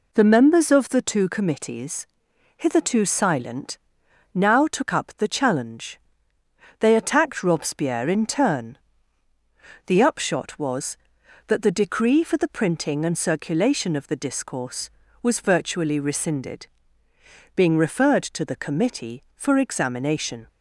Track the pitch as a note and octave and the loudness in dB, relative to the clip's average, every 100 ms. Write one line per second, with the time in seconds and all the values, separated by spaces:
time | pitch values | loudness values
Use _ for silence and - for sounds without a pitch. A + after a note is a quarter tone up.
0 | _ - G#3+ A3+ C#4+ E4+ D#4 C#4 A#3+ B3+ | _ 4 6 8 8 6 6 2 4 -2
1 | - G#3 F#3+ - F#3+ C#3+ - A#2 C3+ - | 0 -2 -2 0 -2 -4 -8 -10 -10 -10
2 | - _ _ _ _ _ E4+ E4 - A3+ | -14 _ _ _ _ _ 0 0 2 0
3 | G3+ - G3 D3 A#2 B2 - - _ _ | 0 0 0 0 -4 -10 -10 -16 _ _
4 | _ _ _ F#3 G3+ A#3+ D#4 - - E3 | _ _ _ 0 4 4 2 -2 -4 -4
5 | - - G#3+ - C4 D#3+ A#2 A2+ - - | -4 -6 -4 0 0 0 -4 -12 -16 -18
6 | _ _ _ _ _ _ - _ A3 A3+ | _ _ _ _ _ _ -20 _ 2 2
7 | A3 C4+ D#4+ - F3+ D#3+ - - C#3 A#2+ | 2 0 0 -2 0 0 -2 -4 -4 -2
8 | C3 G3 A3 - C4 C#3 A2+ - _ _ | -2 -2 -2 0 0 0 -6 -18 _ _
9 | _ _ _ _ _ _ - - - F#3+ | _ _ _ _ _ _ -20 -20 0 4
10 | C#4 - - D3 - - C#3+ B2+ - - | 4 0 -6 -6 -8 -8 -4 -4 -8 -12
11 | _ _ _ - - - G#3 F3+ G3+ - | _ _ _ -20 -4 0 0 0 -2 0
12 | A#3 D4 E4 D#4+ E4+ - F#3+ E3 E3 D3 | 2 2 2 -2 -2 -2 -2 -2 -4 -2
13 | E3 E3+ - D#3+ - D#3+ A3+ C#4+ F#3+ D3 | -2 -2 -2 -2 -2 0 0 0 -2 -4
14 | - C#3+ C3+ - - C3+ B2+ - - _ | -4 -6 -6 -8 -10 -10 -10 -10 -14 _
15 | _ _ A#3+ A3+ - E3+ - F3+ D#3+ D3 | _ _ -2 -2 2 0 0 -4 -2 -2
16 | C#3+ C#3+ E3 D3 G#2+ - - _ _ _ | -2 -4 -4 -4 -6 -14 -18 _ _ _
17 | _ _ _ - _ - F3 D#3+ D#3+ - | _ _ _ -20 _ 2 2 4 0 2
18 | C#4 A#3 - - D#3+ C3 - D3 A#3+ - | 2 2 -2 -8 -8 -6 -4 -2 -2 -4
19 | A#2 A#2+ _ _ - C4+ C4+ - C3+ B2 | -12 -14 _ _ 0 0 0 -2 -4 -2
20 | C#3 D#3 - A#2 A2 _ | -2 -2 -4 -10 -16 _